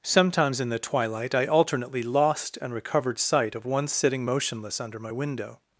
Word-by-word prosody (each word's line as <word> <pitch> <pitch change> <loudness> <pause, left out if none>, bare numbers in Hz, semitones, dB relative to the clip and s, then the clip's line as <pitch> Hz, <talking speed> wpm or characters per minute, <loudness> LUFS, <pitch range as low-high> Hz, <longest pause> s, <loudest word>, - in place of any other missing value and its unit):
Sometimes 170 -8 +4
in 130 -3 -2
the 115 -1 -2
twilight 115 +4 -2
I 130 0 +3
alternately 140 -5 +2
lost 145 +6 +1
and 130 - -7
recovered 125 +1 -2
sight 110 0 +2
of 115 +2 -9
one 140 +2 -1
sitting 130 -3 +1
motionless 120 -4 -2
under 115 -2 -9
my 110 0 -9
window. 135 +1 -6
125 Hz, 175 wpm, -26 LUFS, 115-145 Hz, -, Sometimes